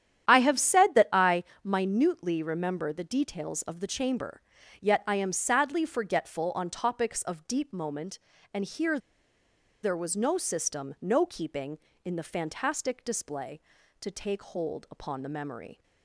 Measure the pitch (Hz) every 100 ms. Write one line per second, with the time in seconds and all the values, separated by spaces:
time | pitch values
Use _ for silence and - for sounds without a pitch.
0 | _ _ - 254 254 269 - 370 392 269
1 | 202 190 185 175 - - 185 190 190 202
2 | 320 339 175 165 160 160 180 180 156 156
3 | 175 254 294 165 156 156 - 170 190 -
4 | 254 247 85 - _ _ - - 196 208
5 | - 202 196 180 - 247 285 339 320 247
6 | 202 170 - - 165 180 180 - 240 -
7 | 226 - - 165 - 254 285 185 156 143
8 | 180 - _ _ _ 202 196 - 330 294
9 | _ _ _ _ _ _ _ _ 208 175
10 | 170 196 247 359 - 165 - 147 139 151
11 | 175 254 349 - 156 143 135 156 _ _
12 | 180 180 - 180 160 - 262 - 262 247
13 | - 220 - 143 127 151 _ _ _ _
14 | 202 - 208 202 - 180 160 156 - -
15 | - 135 135 147 147 117 82 - _ _